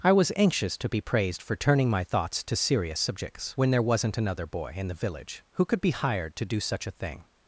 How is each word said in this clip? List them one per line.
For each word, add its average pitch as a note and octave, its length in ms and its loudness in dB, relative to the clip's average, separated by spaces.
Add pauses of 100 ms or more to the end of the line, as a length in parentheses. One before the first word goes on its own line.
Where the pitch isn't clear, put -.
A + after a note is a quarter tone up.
I F#3+ 100 8
was F#3+ 220 6
anxious F3 420 2
to - 120 -2
be A2 100 0
praised G2 440 0
for - 120 -4
turning C#3 320 4
my G2+ 160 2
thoughts - 420 -2
to - 100 -4
serious F2 440 0
subjects - 600 -6
when C3 140 2
there B2 100 2
wasn't A2+ 360 0
another F#2 300 -2
boy D#2 260 -6
in F#2+ 140 -4
the F2 60 -4
village D#2+ 500 -8 (100)
who F3+ 120 2
could G#3+ 160 -2
be F#3 100 2
hired G2 460 -4
to A#2 80 -4
do G#2+ 160 -2
such - 260 -6
a - 40 -6
thing. D#2 340 -10 (220)